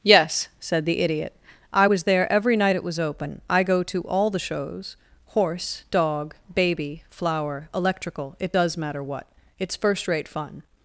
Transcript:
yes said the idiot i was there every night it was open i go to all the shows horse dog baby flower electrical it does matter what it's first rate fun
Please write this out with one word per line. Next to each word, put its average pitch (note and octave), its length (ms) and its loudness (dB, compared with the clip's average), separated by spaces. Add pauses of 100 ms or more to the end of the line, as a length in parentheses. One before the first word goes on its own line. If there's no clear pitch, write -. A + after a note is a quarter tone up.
yes F3+ 440 6 (120)
said D#3+ 260 -2
the E3+ 160 0
idiot D#3+ 340 -2 (360)
i G3 160 6
was G3+ 200 4
there F#3 280 2
every A3 240 2
night G3 200 4
it - 80 -4
was E3+ 160 -6
open D3 500 -6
i F#3 140 4
go F3+ 200 2
to F3+ 180 -4
all G3+ 280 0
the G3 80 -4
shows D#3+ 580 -8 (320)
horse F3+ 640 -2
dog D#3 460 0 (180)
baby E3 560 -2
flower D#3 640 -4
electrical F3+ 680 -4
it F#3 140 -4
does F3 260 2
matter D3 240 -6
what C#3 240 -8 (320)
it's - 180 -6
first G3+ 320 0
rate D#3 200 -2
fun D3 360 -10 (200)